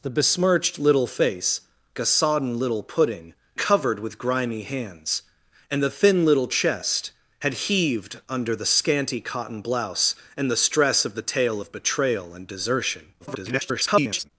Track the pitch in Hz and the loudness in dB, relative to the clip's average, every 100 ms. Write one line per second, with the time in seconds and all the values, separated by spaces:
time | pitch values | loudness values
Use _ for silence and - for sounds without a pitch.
0 | 139 120 139 - 180 180 - - 147 139 | -2 0 0 2 4 4 2 2 4 4
1 | 123 - 135 92 - - _ _ _ - | 2 2 0 0 -4 -4 _ _ _ -4
2 | 117 - 156 151 131 120 127 110 - - | 0 2 2 2 0 -2 -2 -2 -2 2
3 | 143 95 82 - _ - - 202 131 104 | 2 0 -10 -20 _ -8 2 2 2 -2
4 | 110 - 123 127 123 110 98 135 110 85 | -6 -4 -2 0 -2 -4 -6 -6 -8 -10
5 | 76 - _ _ _ _ _ 143 139 - | -6 -6 _ _ _ _ _ -2 -2 4
6 | 202 185 160 139 127 - 170 101 - - | 4 6 6 4 2 0 0 -2 -4 -4
7 | - _ _ _ 143 123 - 196 160 117 | -6 _ _ _ -4 -4 0 2 2 -2
8 | 92 - - 127 117 107 104 - - 147 | -6 -18 -8 -4 -2 -2 0 0 2 0
9 | 135 120 - 127 110 110 107 123 104 87 | 0 -6 -6 -6 -6 -8 -4 -2 -2 -2
10 | - - - - 139 117 - 156 139 123 | -2 -4 -14 -4 -2 2 2 4 4 4
11 | 120 107 - 139 123 107 98 104 - - | 0 -4 -4 0 0 0 -6 -6 -2 0
12 | 135 107 87 87 92 95 101 127 - 87 | 0 0 -4 -14 -12 -8 -2 0 -2 -6
13 | 80 _ - 131 95 123 - 120 - 202 | -12 _ -12 -10 -4 -4 -2 -4 2 2
14 | 131 95 - | 2 -4 -8